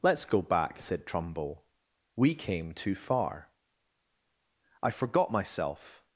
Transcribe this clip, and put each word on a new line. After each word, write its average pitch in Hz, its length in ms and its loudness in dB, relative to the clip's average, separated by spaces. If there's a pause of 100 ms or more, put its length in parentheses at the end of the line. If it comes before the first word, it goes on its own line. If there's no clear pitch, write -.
'Let's 175 220 4
go 101 160 2
back,' 82 400 0
said - 260 0
Trumbull. 80 580 -6 (520)
'We 139 200 4
came 85 360 -6
too 98 220 -2
far. - 560 -2 (1300)
I 120 80 2
forgot 127 440 0
myself.' 90 720 -2 (120)